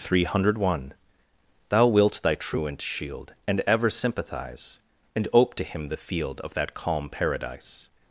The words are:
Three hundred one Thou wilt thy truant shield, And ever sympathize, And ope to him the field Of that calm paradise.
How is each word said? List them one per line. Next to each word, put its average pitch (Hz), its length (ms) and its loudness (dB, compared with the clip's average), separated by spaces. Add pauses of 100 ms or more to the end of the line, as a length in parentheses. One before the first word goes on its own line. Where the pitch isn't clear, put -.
Three 90 220 2
hundred 101 340 2
one 82 380 -2 (720)
Thou 113 160 6
wilt 104 380 4
thy 80 100 4
truant 76 480 -4
shield, - 540 -8 (100)
And 98 220 0
ever 110 240 2
sympathize, - 880 -6 (360)
And 110 160 -2
ope 120 240 8
to 92 80 -4
him 76 260 -6
the 71 80 -4
field 73 440 -4
Of - 140 -12
that 76 180 -4
calm 76 340 -4
paradise. 65 800 -6 (200)